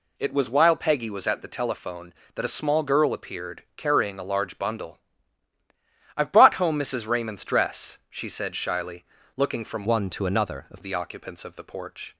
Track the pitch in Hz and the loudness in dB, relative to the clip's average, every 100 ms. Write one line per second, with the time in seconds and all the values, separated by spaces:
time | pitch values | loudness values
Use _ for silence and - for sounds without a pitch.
0 | _ _ 135 139 120 131 170 160 - 147 | _ _ -2 0 2 6 6 4 2 0
1 | 113 101 107 101 107 - 123 107 92 87 | 0 -2 -2 -2 -6 -4 -4 -4 -6 -10
2 | 87 _ _ - 117 - 151 151 143 143 | -12 _ _ -6 -4 -2 2 0 4 2
3 | 147 110 - 92 87 90 _ - 147 143 | 2 0 -6 -10 -8 -12 _ -8 2 2
4 | 104 98 92 98 98 - 101 113 82 - | 2 -4 -2 0 -2 -2 -4 -2 -8 -12
5 | _ _ _ _ _ _ _ _ _ _ | _ _ _ _ _ _ _ _ _ _
6 | _ - 147 208 247 - 175 151 143 127 | _ -4 4 8 8 8 0 2 0 -2
7 | 107 120 113 101 - 120 87 - - - | 0 -2 -2 -8 0 2 2 -2 -6 -6
8 | _ - 110 - 101 - - 90 87 87 | _ -10 -8 -6 -6 -4 -4 -4 -4 -10
9 | _ _ _ - 135 123 110 110 104 113 | _ _ _ -2 -2 -2 -4 -4 0 0
10 | 95 - 95 104 107 69 - - 95 90 | 0 0 0 2 0 -4 -12 -14 -4 -4
11 | 87 98 - 87 92 90 - 95 90 - | -4 -10 -12 -12 -14 -14 -12 -10 -10 -12
12 | - | -16